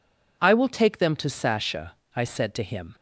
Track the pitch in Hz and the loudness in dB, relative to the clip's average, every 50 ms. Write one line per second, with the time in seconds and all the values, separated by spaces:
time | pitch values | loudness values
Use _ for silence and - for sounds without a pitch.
0 | _ _ _ _ _ _ _ _ 175 185 214 233 269 254 - - 233 220 - - | _ _ _ _ _ _ _ _ 4 4 6 6 2 0 2 2 2 2 4 2
1 | 180 160 156 - - 143 - - - 127 110 107 - - - 80 78 85 - _ | 0 0 0 0 -4 -6 -4 -2 -2 -2 0 -2 -4 -6 -8 -8 -10 -14 -18 _
2 | _ _ _ 123 120 120 - - 120 101 - - 107 - 123 95 87 82 - _ | _ _ _ -6 -6 -4 -2 -4 -4 -4 -4 -6 -8 -6 -8 -10 -10 -12 -16 _